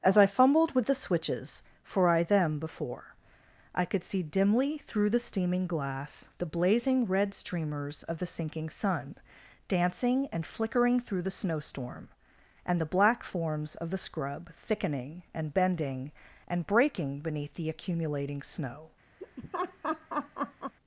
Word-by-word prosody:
As 190 +2 +6
I 205 - +11
fumbled 270 +11 +6
with 255 -4 +2
the 275 - +4
switches, 175 -10 -1 0.2
for 185 -3 +3
I 170 0 +5
them 170 -4 +3
before, 160 +1 -7 0.6
I 180 - +2
could 185 +1 -1
see 190 0 -1
dimly 210 - +3
through 210 -6 0
the 240 - +4
steaming 185 -6 0
glass 140 -4 -4
the 175 - -1
blazing 230 - +3
red 195 0 +2
streamers 150 -5 -4
of 165 - -4
the 180 - -2
sinking 160 -2 -4
sun, 155 -9 -1 0.5
dancing 245 +9 +2
and 165 -1 -3
flickering 245 +2 +2
through 205 -7 -3
the 190 +2 -2
snowstorm, 150 - -4 0.6
and 175 -1 +1
the - - +1
black 205 +8 +5
forms 155 -3 -3
of 170 0 -6
the 190 - 0
scrub 145 -1 -5
thickening 165 - -3
and 155 -2 -4
bending 150 -8 +1 0.4
and 175 -1 -2
breaking 190 - +3
beneath 150 -1 -5
the 160 -2 -3
accumulating 150 -4 -3
snow. 150 +2 -7
175 Hz, 140 wpm, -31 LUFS, 155-205 Hz, 0.6 s, I